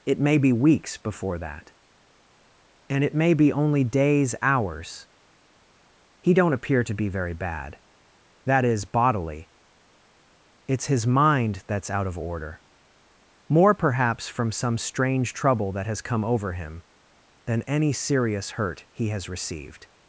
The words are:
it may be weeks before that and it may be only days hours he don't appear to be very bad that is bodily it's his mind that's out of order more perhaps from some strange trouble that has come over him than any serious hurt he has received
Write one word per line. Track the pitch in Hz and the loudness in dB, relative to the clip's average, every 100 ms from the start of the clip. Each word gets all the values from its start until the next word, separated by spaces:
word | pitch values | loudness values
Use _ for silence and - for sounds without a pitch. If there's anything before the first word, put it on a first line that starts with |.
it | - 139 | -2 0
may | 147 151 | 2 4
be | 135 | 4
weeks | 117 147 135 - - | 6 4 4 0 -8
before | 110 - 95 87 | -8 -6 -6 -6
that | 80 76 - _ _ _ _ _ _ _ _ _ _ _ _ | -8 -12 -18 _ _ _ _ _ _ _ _ _ _ _ _
and | 139 | 0
it | 143 | 0
may | 151 165 | 2 2
be | 156 147 | 6 4
only | 131 151 147 | 4 2 2
days | 127 135 143 143 135 - | 2 2 4 4 2 0
hours | 131 135 95 78 - - - _ _ _ _ _ _ _ _ _ _ _ | 0 0 -2 -6 -14 -16 -20 _ _ _ _ _ _ _ _ _ _ _
he | 175 | 2
don't | 180 175 | 4 4
appear | 131 - 131 | 0 0 0
to | 117 | 0
be | 104 104 | -4 -4
very | 95 90 | -4 -6
bad | 85 92 80 69 - _ _ _ _ _ _ | -6 -6 -8 -10 -16 _ _ _ _ _ _
that | - 131 | 0 2
is | 123 110 | 2 0
bodily | 95 123 127 110 82 78 - _ _ _ _ _ _ _ _ _ _ _ - | 0 2 2 2 -4 -10 -16 _ _ _ _ _ _ _ _ _ _ _ -6
it's | 131 - | -4 0
his | 135 113 | 0 2
mind | 131 151 143 113 95 - | 4 4 2 0 -4 -4
that's | 104 - | -6 -4
out | 101 95 | -4 -4
of | 87 | -6
order | 82 85 76 78 _ _ _ _ _ _ _ _ _ | -6 -8 -10 -14 _ _ _ _ _ _ _ _ _
more | 151 196 | 4 4
perhaps | 202 156 127 120 113 - | 4 0 2 0 -2 -8
from | - 113 | -4 -4
some | - 123 117 | -2 -4 -4
strange | - - 131 131 120 | -4 -2 0 0 -2
trouble | - 143 117 98 | 0 0 0 -2
that | 98 98 | -4 -6
has | 104 | -6
come | - 117 | -4 -2
over | 107 120 101 | 0 -2 -2
him | 87 78 82 _ _ _ _ _ _ | -6 -10 -14 _ _ _ _ _ _
than | - 117 | -4 -4
any | - 147 151 | -2 -2 0
serious | 131 - 139 120 101 - | -2 -2 0 0 -2 -6
hurt | - 98 78 - | -6 -6 -6 -16
he | - 110 | -6 -4
has | 107 90 | -4 -8
received | 90 - 80 65 - - _ | -10 -10 -10 -12 -18 -20 _